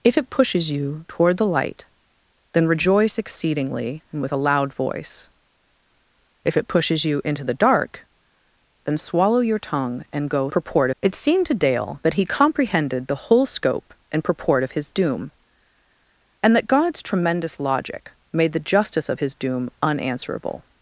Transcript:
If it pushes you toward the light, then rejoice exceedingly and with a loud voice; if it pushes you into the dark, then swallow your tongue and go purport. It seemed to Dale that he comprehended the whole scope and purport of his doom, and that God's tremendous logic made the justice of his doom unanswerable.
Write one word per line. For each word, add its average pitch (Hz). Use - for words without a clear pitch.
If 247
it 269
pushes 170
you 143
toward 175
the 220
light, 165
then 165
rejoice 185
exceedingly 139
and 151
with 139
a 139
loud 143
voice; -
if 151
it 151
pushes 160
you 147
into 147
the 123
dark, -
then 151
swallow 202
your 220
tongue 131
and 147
go 139
purport. 135
It 190
seemed 349
to 285
Dale 127
that 160
he 180
comprehended 165
the -
whole 254
scope -
and 156
purport 143
of 131
his 151
doom, 135
and 226
that 226
God's 302
tremendous 170
logic 135
made 160
the 156
justice 196
of 127
his 135
doom 127
unanswerable. -